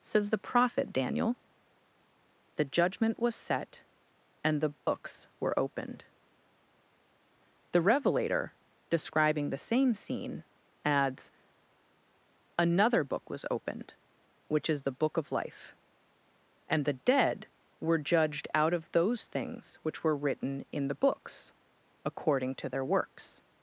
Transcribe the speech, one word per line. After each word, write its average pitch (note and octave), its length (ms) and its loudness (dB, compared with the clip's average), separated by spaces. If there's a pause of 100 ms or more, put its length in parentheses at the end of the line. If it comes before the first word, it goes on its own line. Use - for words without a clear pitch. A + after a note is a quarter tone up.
Says G#3 280 2
the G#3+ 60 2
prophet A#3+ 540 0
Daniel, D3 440 0 (1200)
"The D3+ 100 0
judgment F3+ 540 2
was A#3+ 160 0
set, - 480 -6 (600)
and D#3 160 2
the D3 160 0
books - 520 -6 (120)
were - 180 -2
opened." - 480 -4 (1700)
The E3+ 120 4
revelator, D3+ 720 2 (340)
describing D3+ 600 0
the C3+ 80 -6
same B3+ 340 2
scene, B2 500 -6 (400)
adds, C#3 460 0 (1300)
"Another F3 460 4
book - 260 -4
was - 220 -8
opened, - 420 -6 (540)
which D3+ 220 0
is D3 140 -2
the C3 140 -2
book D#3 200 0
of D3+ 160 -2
life: - 420 -6 (960)
and D3+ 160 0
the C3+ 160 -2
dead A#3 480 2 (320)
were D#3+ 180 2
judged D3+ 560 0
out D#3 180 4
of E3 200 -4
those G3 340 0
things - 560 -8
which - 220 -6
were D#3 100 2
written C#3 560 -4
in C#3 160 -2
the C#3+ 80 -2
books, - 580 -2 (520)
according C3 500 -2
to - 140 -8
their C3+ 160 -4
works." - 580 -4 (200)